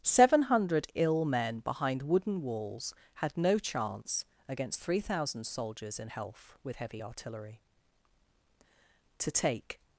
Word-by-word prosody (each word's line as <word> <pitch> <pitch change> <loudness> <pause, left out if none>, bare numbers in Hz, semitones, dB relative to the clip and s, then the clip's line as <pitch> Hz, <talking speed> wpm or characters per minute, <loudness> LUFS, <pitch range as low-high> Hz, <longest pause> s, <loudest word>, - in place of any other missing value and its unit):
Seven 265 +4 +9
hundred 205 - +3
ill 160 0 +3
men 115 -5 0
behind 130 +3 -2
wooden 185 +6 +1
walls 110 -6 -6 0.2
had 155 0 -4
no 185 +5 +4
chance 110 - -3 0.2
against 135 -1 -4
three 180 +2 +1
thousand 150 - -3
soldiers 110 -2 -6
in 110 - -9
health 110 - -11
with - - -8
heavy - - -9
artillery. 110 0 -11 1.6
To - - -1
take - - 0
145 Hz, 125 wpm, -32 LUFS, 115-185 Hz, 1.6 s, Seven